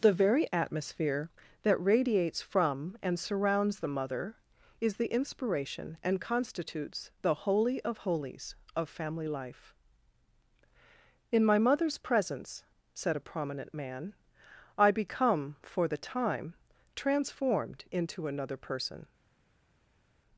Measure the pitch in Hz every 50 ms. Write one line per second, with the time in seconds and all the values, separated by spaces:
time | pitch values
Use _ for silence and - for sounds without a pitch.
0 | - 214 185 175 196 196 226 302 320 - - 170 156 - 147 156 - - - -
1 | 160 147 135 143 156 170 _ - - - - _ _ 214 196 - 180 196 208 247
2 | 254 247 220 190 175 165 - - - - - 196 175 147 135 135 147 180 202 -
3 | - 180 175 170 - - 208 196 202 202 202 202 202 208 202 - - 147 143 139
4 | 131 135 131 123 147 208 226 _ _ _ _ _ _ - _ _ 226 226 196 -
5 | 233 - - 247 277 - - - 262 233 180 143 139 - - - 147 156 160 -
6 | - 180 190 185 - - 233 247 254 - - - 165 - - 156 147 - - -
7 | - - _ _ - 180 151 - - 208 196 208 226 247 262 269 - 240 220 -
8 | - 196 170 156 143 127 - - - - - - - - _ 165 165 - - -
9 | 160 156 160 165 160 156 151 139 131 123 131 - - - _ _ _ _ _ _
10 | _ _ _ _ _ _ _ _ _ _ _ _ _ _ _ _ - - - -
11 | _ _ _ _ _ _ - 226 220 214 208 208 220 240 277 294 330 320 - -
12 | - - 247 220 180 - 143 127 - - - - _ _ _ _ _ _ _ -
13 | - 180 156 143 - - - 165 147 139 143 139 123 - - 151 139 131 127 131
14 | 151 202 - _ _ _ _ _ - - - - - - _ - 208 208 196 220
15 | 202 - - - 254 247 196 151 139 143 147 _ - - - 190 170 156 151 -
16 | - - - 254 247 202 143 113 - 170 - _ _ _ _ _ _ _ _ -
17 | - 277 277 285 277 - - - 277 262 220 151 117 120 131 - - - - 180
18 | 170 160 - - 156 147 143 143 135 127 135 135 - - 135 131 - - - -
19 | - - _ _ _ _ _ _ _ _ _ _ _ _ _ _ _ _ _ _
20 | _ _ _ _ _ _ _